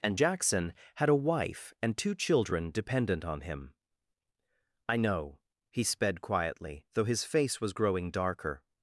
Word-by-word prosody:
"And 105 -3 +1
Jackson 100 - +3 0.2
had 150 0 +2
a 145 - +9
wife 150 +2 -1
and 115 -2 0
two 205 0 0
children 90 - +2
dependent 110 -6 -1
on 75 -3 -5
him." 70 -2 -10 1.1
"I 115 0 +2
know," 80 -11 -1 0.3
he - - -1
sped - - +1
quietly, 80 -3 -3
though 110 - +2
his 115 -2 +1
face 145 -6 +1
was 105 -3 -2
growing 95 -5 0
darker. 90 -1 -3
105 Hz, 150 wpm, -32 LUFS, 85-120 Hz, 1.1 s, a